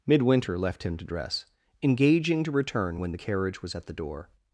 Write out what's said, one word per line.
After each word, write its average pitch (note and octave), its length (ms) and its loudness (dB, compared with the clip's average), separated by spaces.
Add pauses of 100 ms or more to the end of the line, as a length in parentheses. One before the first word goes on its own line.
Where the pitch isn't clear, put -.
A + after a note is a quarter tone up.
Midwinter B2+ 500 4
left F2+ 240 -2
him E2+ 160 -4
to E2+ 80 -12
dress, - 400 -6 (380)
engaging D#3 600 4
to D#3 80 -2
return G2+ 500 -2
when F2 120 -4
the E2+ 80 -6
carriage F#2+ 480 -4
was F2+ 140 -8
at F2 80 -10
the E2+ 80 -12
door. D2 360 -8 (240)